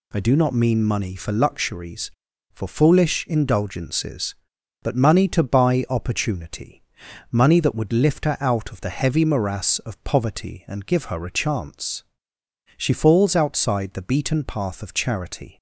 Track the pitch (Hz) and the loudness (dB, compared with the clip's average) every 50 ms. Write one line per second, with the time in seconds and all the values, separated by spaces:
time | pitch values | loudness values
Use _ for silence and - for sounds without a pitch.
0 | _ _ - 104 90 117 131 156 160 139 - 120 117 117 113 110 110 107 104 101 | _ _ -6 -2 2 2 4 4 2 2 2 2 2 2 2 2 2 2 0 0
1 | 98 92 95 - - - 104 107 135 - - - - - 101 87 87 85 85 - | -2 -6 -8 -8 -6 -4 0 0 0 0 -2 -4 -6 -6 -6 -8 -10 -12 -10 -10
2 | - - - _ _ _ _ _ _ _ _ - 95 - - - 151 160 180 185 | -12 -12 -12 _ _ _ _ _ _ _ _ -10 -10 -10 0 4 6 6 6 6
3 | 175 160 - - - - 165 156 147 127 123 104 104 98 - 98 85 - - - | 4 2 0 -4 -6 -2 0 0 2 2 0 0 0 -4 -8 -10 -10 -6 -8 -8
4 | - - - - - - - _ _ _ _ _ _ _ _ _ _ 117 110 123 | -8 -8 -10 -8 -10 -10 -10 _ _ _ _ _ _ _ _ _ _ -4 0 4
5 | 127 147 165 185 196 180 - 175 147 120 - 127 127 127 127 127 - - 131 117 | 4 6 6 4 2 2 0 0 0 2 4 4 4 4 2 0 -2 -2 -4 -4
6 | - - 104 - - 117 101 85 82 - - - 69 - - _ _ _ _ _ | -2 -4 -4 -2 -2 -4 -4 -4 -8 -12 -14 -16 -16 -18 -18 _ _ _ _ _
7 | - - - - - _ - 117 123 143 165 175 156 143 - 113 110 101 117 117 | -20 -20 -20 -20 -12 _ 2 4 6 6 6 4 4 2 0 -2 -4 0 0 2
8 | 131 151 - - - 151 143 - 143 131 123 110 - - 110 - - 107 - - | 2 2 0 0 -4 -4 -4 -2 0 0 0 -2 -4 -8 -14 -10 -10 -10 -6 -2
9 | - 131 127 156 160 156 151 127 104 98 98 98 - - - - - - - _ | -2 0 2 2 2 2 2 0 0 -2 -2 -2 -2 -2 -4 -4 -6 -10 -14 _
10 | _ - - 135 113 110 - - - 90 85 90 _ - 98 101 101 - 175 165 | _ 0 0 0 0 0 -6 -6 -10 -10 -12 -14 _ -10 -10 -10 -4 -2 -2 -2
11 | - - - 82 85 90 - - - 151 147 120 78 - - _ - - - - | -2 -4 -8 -8 -8 -6 -6 -4 -2 -2 -2 -4 -6 -10 -14 _ -10 -10 -10 -12
12 | _ _ _ _ _ _ _ _ _ _ _ _ _ _ _ - - - 127 - | _ _ _ _ _ _ _ _ _ _ _ _ _ _ _ -8 -2 -2 0 4
13 | - 156 160 185 202 185 - 170 156 143 - - - 123 104 101 98 95 _ 101 | 6 6 6 6 4 4 4 0 0 0 -2 -4 -2 -2 -2 -2 -4 -6 _ -12
14 | 90 - 123 147 139 - 160 156 139 - - 107 98 95 - - 107 - - - | -4 -2 -2 -2 0 0 -2 -2 -2 -4 -6 -4 -6 -6 -6 -8 -14 -8 -6 -4
15 | - 127 117 95 87 82 - - 67 - - _ | -2 -2 -4 -4 -6 -10 -12 -14 -16 -18 -18 _